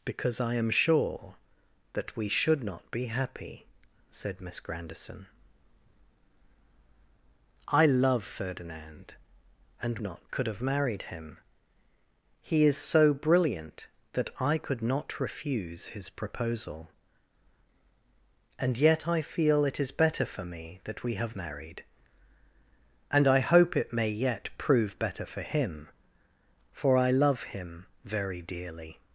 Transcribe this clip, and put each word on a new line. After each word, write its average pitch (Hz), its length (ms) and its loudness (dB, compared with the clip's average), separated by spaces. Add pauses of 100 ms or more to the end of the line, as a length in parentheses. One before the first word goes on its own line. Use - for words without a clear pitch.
'Because 120 380 -2
I 120 140 0
am 113 140 0
sure 113 680 0 (580)
that - 240 -6
we 110 100 -2
should 147 360 2
not 95 280 -8
be 123 160 -4
happy,' 113 600 -6 (420)
said - 320 -8
Miss 90 180 -8
Grandison. 85 680 -10 (2500)
'I 151 180 6
love 131 380 4
Ferdinand, 82 920 -10 (680)
and 120 200 -2
not 95 260 -8
could 113 220 -4
have 107 140 -6
married 135 420 0
him. 80 340 -10 (1040)
He 156 220 2
is 143 120 6
so 156 380 4
brilliant 135 760 0 (260)
that 123 160 -2 (100)
I 147 180 2
could 120 240 -4
not 123 380 -2
refuse 107 680 -4
his 98 220 -10
proposal. 107 800 -6 (1700)
And 127 200 0
yet 156 300 4
I 170 140 2
feel 151 420 2
it 143 160 -2
is 135 120 0
better 156 340 2
for - 180 -8
me 85 400 -10
that - 200 -8
we 120 120 -2
have 113 200 -4
married, 80 480 -8 (1300)
and 143 160 6
I 135 120 6
hope 175 360 6
it - 180 0
may 113 180 0
yet 113 480 -2
prove 117 400 2
better 95 260 -4
for - 160 -8
him, 87 480 -4 (840)
for 135 240 2
I 127 140 4
love 135 360 4
him 87 420 -10 (180)
very 98 380 -4
dearly. 82 580 -10 (140)